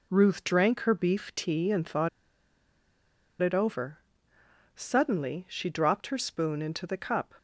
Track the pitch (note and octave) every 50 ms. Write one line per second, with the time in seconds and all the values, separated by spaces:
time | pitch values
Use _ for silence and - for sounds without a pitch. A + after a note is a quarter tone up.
0 | _ _ F#3 G3 G3+ G3+ F3 - _ - F3 F3+ F#3 A3 B3 - - A3+ A3 -
1 | - F3 F#3 G#3 - - _ - - F#3 D#3 D#3+ E3+ G3 G#3+ F3+ E3 - - D3+
2 | D#3+ E3 _ _ _ _ _ _ _ _ _ _ _ _ _ _ _ _ _ _
3 | _ _ _ _ _ _ _ - F3+ F3 F3+ F#3 G#3+ A3 - B2+ B2 C3+ D3+ _
4 | _ _ _ _ _ _ _ _ _ _ _ _ _ _ _ - - - - B3+
5 | D4+ - A3 E3 C#3+ B2+ C#3 F3 F#3 _ - - - F3+ D3 - D#3+ D3+ F#3+ -
6 | - - C4+ B3 - - _ - E3 D#3 D3+ D3 D#3 D#3 D#3+ - - F3 G3 F#3+
7 | - - A#3+ F3+ - _ - -